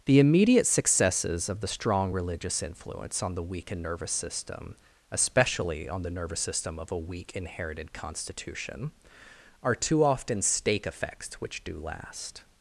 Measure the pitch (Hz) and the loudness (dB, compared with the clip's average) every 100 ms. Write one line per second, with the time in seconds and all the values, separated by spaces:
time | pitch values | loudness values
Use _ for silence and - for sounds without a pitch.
0 | - 139 143 170 214 247 - - - - | 8 8 10 8 8 6 6 2 4 4
1 | 95 - 90 87 - 98 104 - 117 98 | 4 2 -2 -2 -4 -4 -4 -2 2 2
2 | 95 92 90 85 90 - 78 - - - | 2 -2 -4 -4 -4 -4 -4 -10 -12 -10
3 | - - 95 90 87 90 - 90 82 85 | -6 -4 -4 -4 -6 -8 -6 -6 -4 -6
4 | 78 - - - - 50 - - _ _ | -4 -4 -4 -8 -8 -10 -12 -16 _ _
5 | _ 110 - 127 123 - 87 76 67 92 | _ -2 2 4 4 2 -2 -2 -4 -4
6 | 87 90 85 - - - 92 80 82 90 | -4 -4 -4 -4 -4 -4 -4 -8 -6 -6
7 | 82 90 - - 87 - 82 78 82 - | -6 -10 -8 -10 -8 -8 -8 -8 -10 -10
8 | 80 78 - - - - - - 151 _ | -10 -8 -10 -10 -10 -8 -10 -8 -10 _
9 | - - - - - _ 127 - - 156 | -20 -20 -20 -20 -20 _ 0 0 2 4
10 | 143 131 - 107 - - - 107 95 - | 6 4 0 0 0 2 2 0 -2 -4
11 | - - - - - - - 80 76 80 | -6 -6 -14 -10 -8 -8 -8 -8 -8 -8
12 | - - - - - _ | -12 -12 -12 -14 -20 _